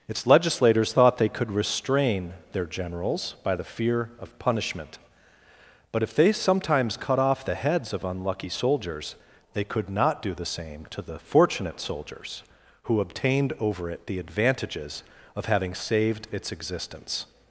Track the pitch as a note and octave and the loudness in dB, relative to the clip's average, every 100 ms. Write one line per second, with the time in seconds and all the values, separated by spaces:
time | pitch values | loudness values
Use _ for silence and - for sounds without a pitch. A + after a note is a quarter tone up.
0 | - A2 A#2+ D#3 E3+ - A#2+ A2+ A2 - | -6 -4 6 6 6 4 6 6 4 6
1 | B2 - A2 - A2+ G2+ G#2 - - C#3 | 6 6 0 0 -2 0 -2 -4 0 2
2 | C3+ G2 F2 F2 - G2 E2+ - F2 E2+ | 2 0 -4 -12 -6 -6 -4 -6 -6 -4
3 | G2 F3 - - G2+ F#2 - - A#2 A#2+ | -4 -4 -6 -6 -2 -2 -4 -2 0 0
4 | A#2 - - - C3 A2+ - E2+ D2+ - | -4 -10 -18 -2 0 0 -2 -8 -12 -16
5 | - _ _ _ _ - - _ _ A2+ | -20 _ _ _ _ -20 -20 _ _ -2
6 | A2+ - F3+ G#3+ - F#3+ - C#3+ A#2 - | 0 4 4 4 2 0 2 2 2 -4
7 | - C3 C3+ C3+ - F2 C3+ E3+ A#2 F#2+ | -2 2 2 0 -2 -2 0 0 -2 -6
8 | F#2 F#2 F#2+ F#2+ F2+ - B2+ C#3+ F#2 D#2 | -4 -4 -4 -4 -8 -2 0 0 -2 -8
9 | - - _ - _ G#2 G#2 A2 F#2+ G2 | -10 -14 _ -20 _ -6 -2 -2 -2 2
10 | C#3 D3+ G2+ E2+ E2+ - D#2+ D2+ D#2+ - | 2 2 -6 -6 -8 -8 -10 -12 -12 -12
11 | E2+ D#2+ - D3 E3+ - F2 - - D2+ | -10 -12 4 6 6 2 -6 -6 -8 -8
12 | D2+ - - - - _ _ _ - A2 | -8 -14 -14 -14 -16 _ _ _ 0 0
13 | F#2+ - C3 C#3 C3+ - G#2+ F2+ E2+ E2 | 0 0 0 2 0 0 -2 -2 -6 -6
14 | - F#2 D#2+ E2+ A#2+ C3 - E2 D2 - | -6 -6 -4 2 2 2 -4 -8 -10 -12
15 | - - - - G#2 G#2 F#2 F2+ - G#2+ | -16 -20 -10 -8 2 2 2 -6 0 2
16 | A2 A2 - G2 - F2 - F2 - E2 | 2 0 -6 -8 -8 -10 -8 -8 -8 -12
17 | - - - _ _ | -8 -8 -10 _ _